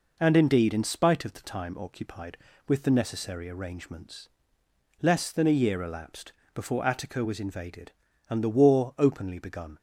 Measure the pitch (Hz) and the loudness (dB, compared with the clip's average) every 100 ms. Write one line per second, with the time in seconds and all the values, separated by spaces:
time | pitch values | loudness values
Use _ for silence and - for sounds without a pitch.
0 | _ _ 160 160 147 135 110 107 107 - | _ _ 4 6 6 4 4 0 -4 2
1 | 170 165 - - - 101 87 90 90 - | 2 2 -4 -12 -12 -10 -10 -10 -12 -12
2 | - - 85 - _ _ - 139 139 127 | -14 -12 -14 -16 _ _ -2 0 4 2
3 | 110 - - 90 87 90 92 90 - 85 | 2 -8 -10 -10 -10 -8 -10 -10 -12 -16
4 | - - - _ _ _ _ _ _ _ | -16 -20 -20 _ _ _ _ _ _ _
5 | 156 170 - - 160 151 117 92 87 82 | 0 0 -2 0 2 4 2 0 -6 -10
6 | 78 - - _ _ - - 123 131 127 | -14 -18 -20 _ _ -12 -6 -2 -2 -4
7 | 139 131 113 107 98 92 87 87 87 _ | -8 -6 -4 -4 -8 -8 -12 -14 -20 _
8 | _ _ _ 113 110 113 143 135 127 - | _ _ _ -2 0 6 6 6 0 2
9 | 143 - 98 87 95 90 80 76 | 2 2 -10 -8 -10 -12 -12 -14